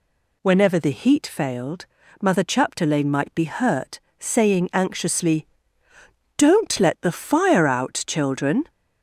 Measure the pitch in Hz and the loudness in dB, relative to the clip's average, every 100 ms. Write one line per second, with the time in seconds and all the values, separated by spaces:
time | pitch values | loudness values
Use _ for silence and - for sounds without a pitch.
0 | _ _ _ _ 196 185 202 175 151 131 | _ _ _ _ 2 4 4 2 -2 0
1 | 247 285 - - 139 123 127 180 - _ | 2 2 0 -6 -6 -6 -10 -12 -16 _
2 | _ _ 196 185 180 247 277 - 151 147 | _ _ 0 0 0 0 -2 0 0 0
3 | 143 143 143 - 151 - 247 139 - - | 0 -2 -2 -4 -4 -2 -2 -2 -6 -18
4 | _ _ - - 214 185 180 185 190 - | _ _ -4 0 2 2 0 -2 -4 -4
5 | 175 - 165 156 - _ _ _ _ - | -6 -2 -2 -2 -4 _ _ _ _ -20
6 | - _ _ - 294 403 392 - 175 - | -20 _ _ 2 4 4 2 0 0 0
7 | 180 - - 302 381 247 151 127 131 - | -6 -6 -2 0 4 4 2 0 -4 -8
8 | - 160 139 131 139 202 339 _ _ _ | -6 -4 -2 -2 -2 -2 -4 _ _ _